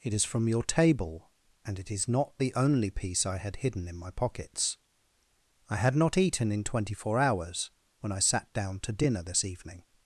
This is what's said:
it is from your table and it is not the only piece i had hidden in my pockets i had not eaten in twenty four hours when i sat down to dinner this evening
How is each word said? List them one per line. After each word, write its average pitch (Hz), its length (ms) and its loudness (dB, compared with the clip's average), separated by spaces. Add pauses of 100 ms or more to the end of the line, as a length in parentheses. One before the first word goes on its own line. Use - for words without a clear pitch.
it 113 120 -2
is 107 120 2
from 113 220 0
your 113 160 0
table 110 680 2 (320)
and 104 140 -4
it 95 140 -10
is 101 160 -2
not 127 320 0
the 131 160 0
only 127 340 4
piece - 360 -2
i 95 120 -2
had 98 200 -6
hidden 95 300 -2
in 85 80 -10
my 87 140 -10
pockets - 680 -4 (920)
i 110 60 -4
had 127 200 2
not 160 220 4
eaten 165 340 2
in 104 120 -2
twenty 107 320 -2
four 110 240 -2
hours 92 500 0 (300)
when 107 120 -4
i 95 80 -4
sat - 320 2
down 95 300 -4
to - 100 -6
dinner 110 300 0
this 85 240 -2
evening 87 380 -10 (220)